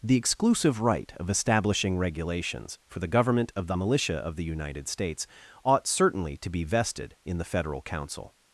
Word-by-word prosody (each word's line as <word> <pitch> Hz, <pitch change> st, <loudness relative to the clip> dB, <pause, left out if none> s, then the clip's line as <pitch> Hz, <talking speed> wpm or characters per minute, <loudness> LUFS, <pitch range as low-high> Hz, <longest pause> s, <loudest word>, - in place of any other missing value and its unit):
"The 130 Hz, +4 st, +5 dB
exclusive 155 Hz, -, +3 dB
right 115 Hz, -1 st, +1 dB
of 90 Hz, -, -8 dB
establishing 105 Hz, -2 st, +3 dB
regulations 85 Hz, -1 st, -4 dB
for -, -, -11 dB
the 95 Hz, -, -4 dB
government 120 Hz, +3 st, +3 dB
of 95 Hz, -3 st, -4 dB
the 95 Hz, 0 st, -1 dB
militia 95 Hz, -, +1 dB
of 80 Hz, 0 st, -6 dB
the 85 Hz, -, -5 dB
United 75 Hz, -4 st, -7 dB
States, -, -, -3 dB, 0.4 s
ought 135 Hz, +1 st, +4 dB
certainly 95 Hz, -, +2 dB
to -, -, -8 dB
be 85 Hz, -1 st, -3 dB
vested 115 Hz, +8 st, -1 dB
in 90 Hz, -, -5 dB
the 85 Hz, -, -4 dB
federal 75 Hz, -7 st, -3 dB
council. -, -, -8 dB
95 Hz, 175 wpm, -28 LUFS, 85-120 Hz, 0.4 s, The